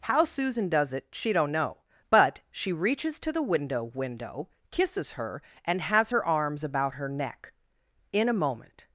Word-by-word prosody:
How 315 +3 +5
Susan 265 - +2
does 145 -5 +2
it, 135 - -6
she 225 - -1
don't 155 -7 +2
know, 155 0 -1 0.3
but - - +7
she 190 - -3
reaches 270 - 0
to 315 - -2
the 325 -1 0
window 145 - -1
window, 125 +3 -7 0.2
kisses 370 +2 +1
her, - - -7 0.2
and 175 +2 0
has 215 +6 +4
her 235 -1 +2
arms 150 -2 0
about 140 -2 -1
her 140 -1 -5
neck, 140 0 -7 0.6
in 215 +4 +2
a 240 - +2
moment. 140 - -3
160 Hz, 175 wpm, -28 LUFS, -, 0.6 s, but